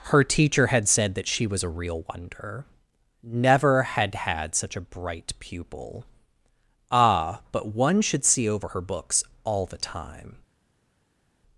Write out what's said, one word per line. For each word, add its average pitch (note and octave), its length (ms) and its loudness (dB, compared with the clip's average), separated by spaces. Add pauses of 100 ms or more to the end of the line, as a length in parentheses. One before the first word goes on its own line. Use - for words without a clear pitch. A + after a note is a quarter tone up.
Her C#3+ 180 6
teacher C#3+ 440 4
had A2+ 220 2
said G2+ 260 2
that G2 120 -6
she - 200 -2
was G2 160 -2
a F2+ 60 -4
real E2+ 400 -6
wonder; G2+ 560 -12 (580)
never C3 600 4
had G#2+ 320 -2
had D#2+ 400 -4
such - 200 -4
a G2 60 -6
bright F2 580 -10
pupil. F2 680 -12 (880)
Ah, G2+ 500 4 (100)
but G#2+ 240 -4
one D3+ 260 2
should D3+ 240 -2
see A#2+ 240 2
over G2+ 200 -4
her F#2+ 140 -6
books F2+ 440 -4 (180)
all G2 240 -2
the - 100 -14
time. - 600 -12 (1200)